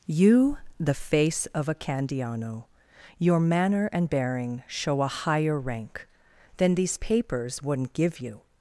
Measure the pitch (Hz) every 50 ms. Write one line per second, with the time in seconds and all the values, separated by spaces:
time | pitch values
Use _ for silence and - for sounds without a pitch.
0 | _ - 156 160 190 208 233 247 262 277 285 - - - - - 165 147 139 -
1 | - - - 151 151 160 160 - - - - 156 143 151 156 _ - - 139 135
2 | 139 131 139 131 123 117 117 113 113 113 113 113 - _ _ _ _ _ _ -
3 | - - - _ 170 175 170 165 165 165 170 170 185 196 202 202 208 214 - 175
4 | 175 151 151 135 127 127 127 127 123 120 120 120 - - - - - 156 143 139
5 | 139 135 - - - 165 151 156 156 156 151 143 131 131 117 113 110 - _ -
6 | - _ _ _ _ _ _ _ - _ - - 185 180 180 170 185 175 - -
7 | - - 220 233 233 - 143 123 120 127 - - 139 139 143 131 131 127 _ -
8 | 160 175 165 - 127 117 107 - _ _ _ _